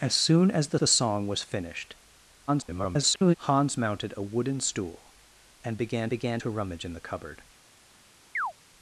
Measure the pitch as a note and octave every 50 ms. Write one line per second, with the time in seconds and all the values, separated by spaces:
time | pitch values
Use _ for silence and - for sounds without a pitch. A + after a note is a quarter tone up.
0 | C#3 B2 - - - - D#3+ E3+ F#3 F#3+ - D#3+ C#3+ - - D3 D#3 C3+ - -
1 | C3 A2 G#2 G#2 G2+ G2+ G2+ - - - - G#2 E2+ E2 E2+ - - - - -
2 | - _ - - - _ _ _ - - C#3+ C#3+ - - F2 F2+ G2 F#2+ F2 D3
3 | C#3 - - - G3 F3 E3+ - - - C#3 C#3 C#3+ C#3 - C3 A#2 G#2+ G#2 G2
4 | - G2+ - G#2 G2+ G2+ G#2 A#2+ A#2+ C3+ C#3 C3 - - - A#2 F#2+ E2 F2 -
5 | - - - - - - _ - - - - _ - A#2+ A2+ G#2 A#2+ A2 B2+ A#2
6 | A2+ A#2 B2+ A2 B2+ A#2+ A#2 A#2 - B2 G#2+ A2 G2+ F#2+ E2+ E2 - F2+ E2+ E2
7 | - - G2 F2 F2 D#2 D2 - - - - - _ - _ _ _ _ _ _
8 | _ _ _ _ - - - C6+ - G5+ D#5+ - - _ - -